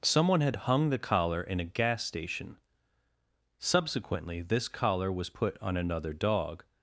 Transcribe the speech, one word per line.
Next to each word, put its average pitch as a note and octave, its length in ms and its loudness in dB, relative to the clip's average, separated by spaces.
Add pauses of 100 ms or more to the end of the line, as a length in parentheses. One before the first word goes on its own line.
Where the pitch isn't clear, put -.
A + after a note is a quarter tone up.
Someone F3 380 4
had C#3 260 0
hung D3 220 4
the C3+ 80 2
collar F2 460 0
in F#2 160 -2
a F2 60 -2
gas A2+ 380 0
station. - 540 -8 (1000)
Subsequently F2 840 -2
this A2 260 0
collar F#2+ 440 0
was F2+ 180 -2
put - 340 -2
on F#2 140 -2
another E2 380 -2
dog. E2 500 0 (200)